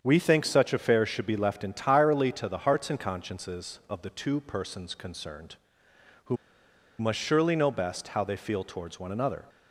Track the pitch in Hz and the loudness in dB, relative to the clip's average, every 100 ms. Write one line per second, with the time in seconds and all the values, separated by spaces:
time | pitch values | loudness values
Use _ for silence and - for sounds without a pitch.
0 | 127 160 175 156 - 143 127 127 - 113 | 6 4 6 4 6 2 4 0 4 4
1 | 107 - 104 107 101 - 98 - - 139 | 4 -2 -2 0 0 0 -8 -4 4 6
2 | 151 143 131 123 104 92 143 - - 147 | 6 4 0 0 -6 -2 2 0 0 -6
3 | - 92 - 92 - 90 - - - 95 | -4 -6 -8 -10 -8 -8 -10 -16 -10 -8
4 | 95 - 139 143 143 98 92 - 87 - | -8 -6 -2 -4 -4 -6 -6 -10 -12 -10
5 | 90 85 82 76 85 - _ _ _ _ | -10 -10 -12 -12 -16 -20 _ _ _ _
6 | - - - 123 _ _ _ _ _ - | -20 -20 -6 -6 _ _ _ _ _ -2
7 | 110 104 - 156 165 165 143 107 90 - | -2 0 2 2 4 4 2 2 -4 -4
8 | - 107 98 98 - 101 95 92 85 - | -6 -2 -2 -4 -2 -4 -4 -8 -10 -10
9 | 92 104 135 85 - _ _ | -8 -2 -2 -4 -12 _ _